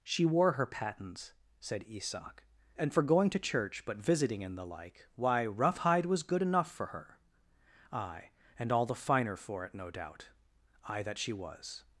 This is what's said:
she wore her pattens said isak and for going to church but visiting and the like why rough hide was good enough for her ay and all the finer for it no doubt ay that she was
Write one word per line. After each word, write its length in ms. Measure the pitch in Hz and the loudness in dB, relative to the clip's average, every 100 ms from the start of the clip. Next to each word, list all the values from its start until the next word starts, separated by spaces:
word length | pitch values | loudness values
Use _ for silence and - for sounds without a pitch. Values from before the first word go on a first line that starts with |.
she 220 | - - | -4 2
wore 280 | 165 165 180 | 4 6 4
her 120 | 135 | 4
pattens 680 | 123 - 107 - 95 90 - _ _ _ | -2 -2 -6 -6 -12 -12 -16 _ _ _
said 260 | - 107 104 | -6 -6 -6
isak 580 | 107 - 92 - - _ _ _ - | -8 -8 -8 -12 -20 _ _ _ -4
and 160 | 151 | 2
for 100 | 165 | 2
going 260 | 147 165 196 | 6 6 6
to 80 | 190 | 2
church 440 | - 127 101 - | 0 0 -2 -6
but 120 | - 104 | -8 -2
visiting 460 | 104 165 131 104 | 2 4 2 0
and 140 | 95 92 | -6 -8
the 80 | |
like 420 | 90 82 87 - - | -10 -12 -14 -18 -20
why 300 | - 127 120 | -2 2 2
rough 340 | 113 101 143 180 | 2 2 2 4
hide 260 | 170 175 | 2 4
was 180 | 175 185 | 2 -2
good 180 | 151 180 | 0 0
enough 300 | 185 180 165 | 4 2 0
for 160 | - 95 | -6 -8
her 320 | 82 - - _ _ _ _ _ - - | -8 -14 -20 _ _ _ _ _ -20 -10
ay 400 | 127 95 82 - _ _ - | -6 -6 -8 -14 _ _ -6
and 140 | 117 | 0
all 140 | 120 | 2
the 100 | 120 | 2
finer 400 | 123 - 131 113 | -2 4 4 4
for 300 | 92 - 98 | -4 -6 -8
it 80 | 92 | -8
no 180 | 98 90 | -8 -10
doubt 380 | 90 78 - - _ _ _ _ _ - | -8 -10 -12 -20 _ _ _ _ _ -6
ay 160 | 107 | -4
that 140 | 104 104 | -4 -4
she 160 | - | -4
was 500 | 101 87 - - - _ _ | -4 -8 -10 -12 -14 _ _